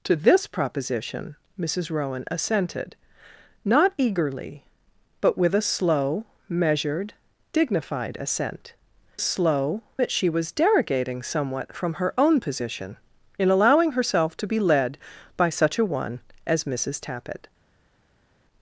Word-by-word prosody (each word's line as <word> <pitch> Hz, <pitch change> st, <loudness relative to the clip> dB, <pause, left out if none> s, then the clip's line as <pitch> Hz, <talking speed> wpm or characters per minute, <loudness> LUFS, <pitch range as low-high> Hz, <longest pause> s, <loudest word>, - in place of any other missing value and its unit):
To 180 Hz, -, +3 dB
this 360 Hz, -, +5 dB
proposition 165 Hz, -7 st, -4 dB, 0.2 s
Missus 170 Hz, -1 st, -3 dB
Rowan 135 Hz, -4 st, -3 dB
assented, 180 Hz, +3 st, -2 dB, 0.7 s
not 300 Hz, -, +5 dB
eagerly, 150 Hz, -, -2 dB, 0.6 s
but -, -, +3 dB
with 175 Hz, 0 st, +2 dB
a 205 Hz, -, +4 dB
slow, 165 Hz, -2 st, +1 dB, 0.2 s
measured, 165 Hz, +2 st, 0 dB, 0.4 s
dignified 320 Hz, -1 st, -1 dB
assent, -, -, -4 dB, 0.5 s
slow 160 Hz, +2 st, +1 dB, 0.2 s
that 250 Hz, -, +1 dB
she 180 Hz, -, +2 dB
was 165 Hz, 0 st, -2 dB
derogating 135 Hz, -, +2 dB
somewhat 135 Hz, -1 st, -4 dB
from 175 Hz, -2 st, -3 dB
her 185 Hz, +2 st, -2 dB
own 295 Hz, +1 st, +6 dB
position 120 Hz, -, -6 dB, 0.4 s
in 190 Hz, -1 st, +3 dB
allowing 275 Hz, -, +6 dB
herself 195 Hz, -11 st, +1 dB
to 210 Hz, -, -4 dB
be 220 Hz, +1 st, 0 dB
led 145 Hz, -7 st, +2 dB, 0.4 s
by 175 Hz, -1 st, +3 dB
such 155 Hz, +2 st, +1 dB
a 225 Hz, -, +4 dB
one 130 Hz, -, -5 dB, 0.2 s
as 160 Hz, -2 st, +1 dB
Missus 140 Hz, +1 st, -2 dB
Tappitt. 120 Hz, -1 st, -10 dB
170 Hz, 120 wpm, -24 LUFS, 145-210 Hz, 0.7 s, own